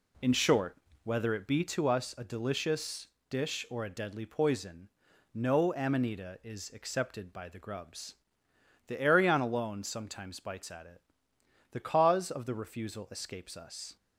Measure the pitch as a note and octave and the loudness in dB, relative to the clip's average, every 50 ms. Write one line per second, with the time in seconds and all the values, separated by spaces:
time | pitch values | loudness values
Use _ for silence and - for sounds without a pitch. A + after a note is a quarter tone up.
0 | _ _ _ - - B2+ B2+ - - - D3 A2 F#2 F2 - _ _ _ - _ | _ _ _ 0 2 4 4 4 6 6 6 6 6 0 -8 _ _ _ -20 _
1 | _ A2+ A2+ A#2 A2 A#2 A2 G#2 G2 - C#3 D3+ F3 - - - D#3 C3+ B2 B2+ | _ 0 0 2 2 2 0 0 0 0 0 0 0 0 -2 2 2 4 4 2
2 | - - - - A#2+ G2 A#2+ A2+ A2+ C3 C#3 - - D#3+ D#3 D3+ - - - - | 0 -4 -10 -12 -10 -8 -6 -2 -2 0 0 0 0 0 -2 -2 -2 -8 -10 -10
3 | - _ _ _ _ _ - C3 C#3+ D#3 - - - - B2 A#2+ A2 G#2 F2+ - | -12 _ _ _ _ _ -2 -2 -2 -2 -4 -8 -8 -8 -6 -6 -6 -6 -6 -6
4 | G#2+ G#2 F#2+ A2+ A2 G#2+ - - D#3 D3+ C3+ G2+ - F#2+ E2 E2+ F#2 G2+ _ _ | -6 -6 -6 -8 -10 -6 0 2 4 4 4 2 -2 -12 -14 -16 -20 -20 _ _
5 | _ _ _ _ _ _ - A2+ A#2 B2+ C3+ D3+ E3+ F3+ - C#3 C3+ C3+ C#3 C3 | _ _ _ _ _ _ -6 -2 2 4 6 6 4 4 0 0 0 2 2 2
6 | B2 A#2 G#2+ F#2 F#2+ F2+ F#2 - - A2+ A2 G2+ - - - G#2 - - - C3 | 2 0 -2 -6 -10 -12 -14 -14 -14 -12 -12 -10 -12 -12 -14 -12 -12 -4 -2 -2
7 | B2+ - - A2+ G2 F2 _ F#2+ F2+ F2 - F#2 - G#2+ G#2 F#2 E2+ D#2+ - - | -2 -2 -6 -12 -12 -12 _ -12 -14 -12 -14 -14 -10 -8 -8 -8 -10 -12 -14 -14
8 | - - - _ _ _ _ _ _ _ _ _ _ _ _ _ _ - - - | -14 -14 -16 _ _ _ _ _ _ _ _ _ _ _ _ _ _ -10 -6 0
9 | C3+ D3 D#3+ F3+ F#3+ F3+ D#3+ C#3+ B2+ A#2 A#2 A#2+ A#2 A2 G#2 G2+ G2 - - A2+ | 4 6 6 6 6 6 4 4 4 2 0 0 -2 -2 -6 -6 -8 -6 -8 -8
10 | G#2+ G2 - - G2 F#2 F#2 - _ G#2 F#2+ F#2+ - - F2 E2 E2 E2+ F2 - | -8 -8 -10 -12 -12 -12 -12 -10 _ -8 -8 -8 -10 -12 -14 -14 -16 -18 -20 -20
11 | _ _ _ _ _ _ _ _ _ _ _ _ _ _ - A#2+ - - - D#3+ | _ _ _ _ _ _ _ _ _ _ _ _ _ _ -10 -10 -6 2 4 6
12 | D#3+ E3 F3+ F#3+ F#3 - D#3+ C3+ A#2+ B2+ A#2+ A2 G#2+ - - A#2 A2 G#2+ - A2 | 8 8 6 4 0 -2 -2 -2 -2 -2 -4 -4 -6 -8 -6 -8 -6 -6 -8 -10
13 | G2+ _ G2 - - - G#2 F#2 F2+ - - E2+ E2 D#2+ - - - - - _ | -12 _ -10 -10 -10 -10 -10 -12 -12 -12 -14 -14 -14 -14 -12 -12 -12 -14 -14 _
14 | _ _ _ | _ _ _